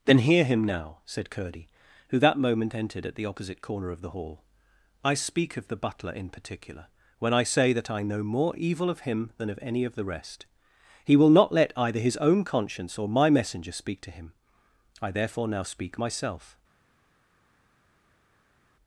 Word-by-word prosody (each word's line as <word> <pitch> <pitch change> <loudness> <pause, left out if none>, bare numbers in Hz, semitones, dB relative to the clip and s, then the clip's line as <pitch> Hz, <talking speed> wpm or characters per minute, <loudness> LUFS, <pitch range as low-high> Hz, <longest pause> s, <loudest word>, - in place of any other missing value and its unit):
'Then 135 0 +9
hear 165 +8 +6
him 125 -6 +2
now,' 85 -6 -4
said - - -8
Curdie, 85 -4 -10 0.4
who 130 - +1
that 150 +2 +6
moment 115 -4 0
entered 110 -1 -6
at - - -8
the 110 - -6
opposite 100 -2 -10
corner 100 -5 -7
of 85 - -12
the - - -10
hall. 75 -1 -11 0.6
'I 140 +1 +3
speak 170 +4 -2
of - - -9
the - - -6
butler - - -7
in 95 -2 -10
particular - - -16 0.3
when 115 +1 -1
I 120 0 +5
say 125 +2 +4
that 115 -2 -4
I 105 -1 -4
know 105 0 -3
more 130 +11 -1
evil 175 +2 -2
of 170 -1 -4
him 115 -4 -4
than 110 -2 -5
of 100 - -9
any 125 -1 -3
of 125 -1 -5
the 105 - -4
rest. 90 -4 -10 0.6
He 145 - +7
will 155 +1 +8
not 200 +7 +9
let 155 -2 +3
either 115 -2 0
his 120 +2 0
own 175 +7 +4
conscience 100 - -4
or 105 -1 -4
my 140 +7 +5
messenger 95 - +1
speak - - -8
to - - -14
him: 80 -1 -18 0.7
I 100 - -4
therefore 110 +3 -3
now 100 -3 -4
speak 95 +1 -10
myself. 120 0 -6
115 Hz, 190 wpm, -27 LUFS, 100-135 Hz, 0.7 s, Then